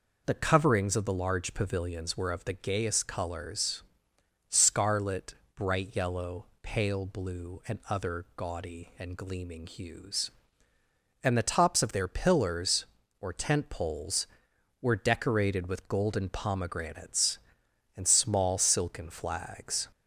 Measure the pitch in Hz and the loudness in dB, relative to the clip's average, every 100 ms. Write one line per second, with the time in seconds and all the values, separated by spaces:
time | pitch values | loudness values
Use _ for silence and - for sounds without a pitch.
0 | _ _ - 120 - 156 151 107 101 110 | _ _ -4 -2 6 6 8 6 4 0
1 | 98 95 90 92 - - 98 92 87 85 | 0 0 0 0 -2 -4 -2 -2 -2 -6
2 | 80 - 92 87 - - - 98 113 - | -6 -2 -2 -2 -6 -6 -2 0 0 0
3 | - - 87 85 87 - - - - _ | -2 -4 -4 -4 -8 -4 -4 -4 -14 _
4 | _ _ _ _ _ - - - 104 107 | _ _ _ _ _ 6 6 6 2 2
5 | 98 95 - - _ - 98 95 95 101 | 0 -4 -6 -20 _ -4 0 0 0 -2
6 | 90 90 87 87 - _ - 117 101 98 | 0 -2 -4 -8 -12 _ -4 0 0 0
7 | 95 101 92 90 87 95 - 107 - 101 | -4 -6 -6 -6 -8 -10 -8 -8 -4 -2
8 | 95 85 87 - 90 85 87 85 85 - | -2 -4 -8 -8 -6 -6 -8 -12 -16 -12
9 | 90 90 92 90 87 82 82 - 87 78 | -10 -8 -6 -6 -6 -10 -12 -12 -12 -12
10 | 95 - - - _ _ _ _ _ _ | -6 -6 -6 -10 _ _ _ _ _ _
11 | _ _ 131 120 - - 175 - 120 98 | _ _ 2 2 2 4 4 4 0 0
12 | 92 - 180 175 95 85 92 - - _ | -2 0 4 4 2 -2 0 -2 -2 _
13 | _ _ 92 - - 147 139 - 82 73 | _ _ -10 -6 0 0 0 -4 -4 -2
14 | 80 - - _ _ _ _ _ 127 113 | -4 -4 -4 _ _ _ _ _ 0 2
15 | - 117 143 110 98 95 90 92 _ 98 | 2 2 2 2 2 0 -2 -6 _ 0
16 | 107 104 92 - 107 95 87 82 80 - | 0 0 -4 -4 -2 -2 -2 -6 -8 -10
17 | - - - - _ _ _ _ _ - | -6 0 0 0 _ _ _ _ _ -4
18 | 92 - - 101 92 92 - - 87 - | 4 4 6 2 2 2 2 2 0 -6
19 | 85 - 85 85 - 98 - - - _ | -12 -8 -4 -4 -6 -12 -6 -6 -6 _